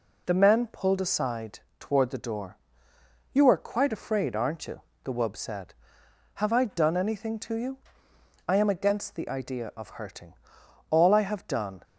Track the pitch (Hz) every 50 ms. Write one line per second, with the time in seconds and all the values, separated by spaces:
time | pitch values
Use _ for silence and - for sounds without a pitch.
0 | _ _ _ _ _ - 175 185 196 202 220 233 247 - - - - 190 196 185
1 | 190 - - - 147 127 120 113 113 107 - - _ _ _ _ - - 143 139
2 | 131 123 135 120 - 120 110 104 101 92 104 _ _ _ _ _ _ _ _ _
3 | _ _ _ _ _ _ _ 262 285 269 196 - _ - - 233 277 269 226 -
4 | - - 220 208 180 123 104 107 117 139 165 - - - - - _ _ _ _
5 | _ 131 123 120 117 110 104 - - - 107 101 92 - - _ _ _ _ _
6 | _ _ _ _ _ _ _ - 208 208 226 247 262 208 _ - 156 156 170 180
7 | 190 214 220 - - 220 226 214 - - 226 226 240 262 269 - _ - _ _
8 | _ _ _ _ _ _ _ _ _ - 185 202 214 208 196 - - 202 202 208
9 | - - _ - - - 135 135 127 - 131 123 117 - _ 110 110 - - -
10 | 110 98 - - - 85 - _ _ - - - - - _ _ _ _ 160 160
11 | 170 185 202 214 208 185 214 190 - - 143 117 107 98 98 87 - _ _